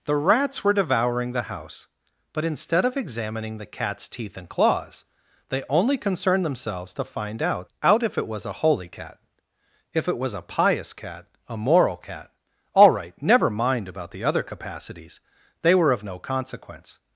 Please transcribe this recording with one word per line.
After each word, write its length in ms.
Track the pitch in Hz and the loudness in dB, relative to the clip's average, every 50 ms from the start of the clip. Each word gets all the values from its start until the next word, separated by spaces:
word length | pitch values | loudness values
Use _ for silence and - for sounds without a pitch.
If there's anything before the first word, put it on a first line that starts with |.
| _ | _
The 100 | - 151 | 0 0
rats 480 | 147 147 175 214 254 285 - - - - | 2 4 4 4 4 4 -2 -4 0 0
were 100 | 196 202 | 2 2
devouring 600 | 202 180 139 131 117 120 123 120 123 123 123 120 | 2 2 2 2 2 2 2 2 0 -2 -2 -2
the 100 | 127 104 | -4 -4
house, 440 | - 104 82 78 78 - - - _ _ _ _ _ _ _ _ _ _ | -4 -8 -8 -8 -12 -16 -18 -20 _ _ _ _ _ _ _ _ _ _
but 100 | - 139 | -4 -2
instead 420 | 165 156 135 - - 165 170 202 | -2 -4 -6 -4 0 2 2 2
of 120 | 254 247 | 2 -2
examining 600 | 277 233 151 113 117 110 107 110 113 110 110 110 107 | -2 -6 -4 -4 -4 -4 -4 -4 -4 -6 -6 -6 -8
the 80 | 107 | -10
cat's 420 | - - - 120 104 101 - - - | -12 -6 -4 -2 -2 -2 -6 -8 -12
teeth 260 | - - 113 98 - | -8 -8 -8 -8 -8
and 140 | 95 87 - | -12 -14 -8
claws, 560 | - - 202 226 107 85 80 78 - - - _ _ _ _ _ _ _ _ _ | 0 2 2 2 2 0 -4 -8 -16 -18 -20 _ _ _ _ _ _ _ _ _
they 120 | 135 135 - - | -6 -6 -4 0
only 260 | 135 160 208 247 285 | 2 2 4 2 0
concerned 480 | 269 - 202 185 - - 190 180 190 185 | 0 0 -2 -2 0 0 0 2 2 0
themselves 480 | 151 135 - - 110 98 90 90 90 - | -2 -4 -4 -4 -4 -4 -4 -8 -8 -6
to 80 | - 123 | -6 -6
find 360 | - - 123 107 104 110 117 | -6 -6 -6 -6 -6 -4 -4
out 300 | 151 175 139 90 92 _ _ _ - | -2 -2 -2 -4 -6 _ _ _ 4
out 180 | 156 202 226 | 4 4 4
if 160 | 254 208 - | 2 -2 -2
it 100 | 147 107 | -2 -2
was 160 | 104 110 104 - | -2 -4 -4 -4
a 180 | 110 98 - | -6 -6 0
holy 260 | - 160 147 98 90 | 2 2 2 2 -2
cat. 320 | 87 - - 82 80 - _ _ _ _ _ _ _ _ _ _ _ _ _ _ _ _ | -10 -10 -12 -12 -12 -14 _ _ _ _ _ _ _ _ _ _ _ _ _ _ _ _
If 140 | 165 - | -2 0
it 100 | 175 151 | 0 -2
was 160 | 117 131 127 101 | -2 -2 -4 -4
a 80 | 92 | -6
pious 500 | - - - - 175 196 170 107 85 - | -10 -6 0 2 2 2 2 0 -4 -8
cat, 360 | - - - 92 85 87 90 _ _ _ _ | -10 -10 -10 -10 -10 -12 -16 _ _ _ _
a 80 | - 117 | -10 -8
moral 420 | 107 107 131 160 180 160 104 90 | -4 0 4 6 6 6 4 0
cat, 340 | - - - 90 78 - - _ _ _ _ _ _ _ _ _ | -4 -8 -10 -10 -10 -12 -16 _ _ _ _ _ _ _ _ _
all 160 | 190 208 185 | 8 8 8
right, 240 | 120 98 85 87 _ _ | 8 4 -6 -10 _ _
never 300 | 139 165 233 247 185 123 | 2 4 4 4 4 2
mind 360 | 107 107 120 127 131 120 101 | 0 0 0 0 0 0 -2
about 220 | 92 87 95 87 - | -6 -8 -8 -10 -8
the 140 | - 95 107 | -8 -2 -2
other 180 | 139 165 165 | 0 0 0
capacities, 760 | - - 104 - - 101 85 82 - - - 85 82 82 - - _ _ _ _ _ _ _ _ | -2 -2 -8 -8 -8 -10 -8 -8 -10 -10 -12 -12 -14 -16 -18 -20 _ _ _ _ _ _ _ _
they 140 | - 165 185 | 2 4 4
were 160 | 185 170 147 | 6 6 4
of 120 | 127 107 101 | 2 2 -2
no 140 | 104 92 | -8 -8
consequence. 840 | 90 - - 131 131 123 - - - - - 82 73 - - - _ _ _ _ | -8 -6 -4 -4 -4 -4 -6 -10 -12 -12 -16 -18 -18 -18 -20 -20 _ _ _ _